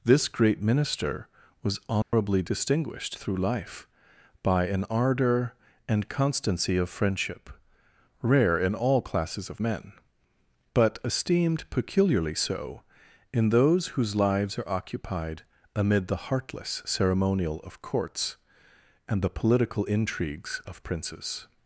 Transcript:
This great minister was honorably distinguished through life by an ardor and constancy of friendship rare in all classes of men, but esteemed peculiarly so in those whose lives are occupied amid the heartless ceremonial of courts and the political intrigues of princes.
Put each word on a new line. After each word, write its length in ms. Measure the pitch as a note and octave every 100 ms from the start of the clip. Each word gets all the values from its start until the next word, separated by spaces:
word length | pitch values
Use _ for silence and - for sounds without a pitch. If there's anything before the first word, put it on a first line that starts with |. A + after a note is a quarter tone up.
This 240 | A#2 D3 -
great 320 | - A2 -
minister 680 | G#2 C3+ D3 - D2 - - _ _ _
was 180 | G#2 G2 -
honorably 540 | G#2+ - A#2 G2+ G2
distinguished 760 | F2 G#2+ - D3 D3+ - - -
through 180 | - F#2
life 500 | F#2 A#2 - - - _ _ _ _ _
by 260 | G2 F#2 F2+
an 160 | G2
ardor 680 | G2 A2+ C3 B2 B2+ B2 A#2+ _ _ _ -
and 220 | G#2+ G2+
constancy 680 | - C#3 - - F2+ -
of 140 | F2+ F2+
friendship 640 | - G2+ F#2+ - F2 - - _ _ _ _ _ _
rare 360 | A#2 C#3 G2+ E2+
in 140 | F#2
all 300 | G2+ B2+ C3+
classes 440 | - F#2+ D#2 - -
of 120 | -
men, 360 | A2+ G#2+ F#2+ - _ _ _ _ _ _ _
but 240 | B2+ A2 -
esteemed 680 | B2 - - F3 E3+ D#3+ -
peculiarly 640 | - - - G3 A2 D#2
so 480 | - - F#2+ C2 - _ _ - _ _
in 160 | B2 A2+
those 400 | A#2 C#3+ F3+ -
whose 280 | - A2 G#2
lives 420 | G2+ G2 G2+ -
are 100 | -
occupied 760 | F#2 - - - F2+ D#2+ D#2+ - _ _
amid 340 | G#2+ G2+ G#2 F#2
the 160 | F#2
heartless 580 | - C3 B2+ - - -
ceremonial 760 | - - F#2+ F#2+ F#2+ F#2+ E2 D#2
of 200 | - -
courts 560 | - B2+ E2+ - - - _ _ _ _ _ _ -
and 140 | G2+
the 80 | F#2
political 560 | - A2+ A#2+ A#2 - G2+
intrigues 760 | G#2 A2 - D#2+ D2 - - -
of 160 | -
princes. 640 | - E2 - G2 - - - _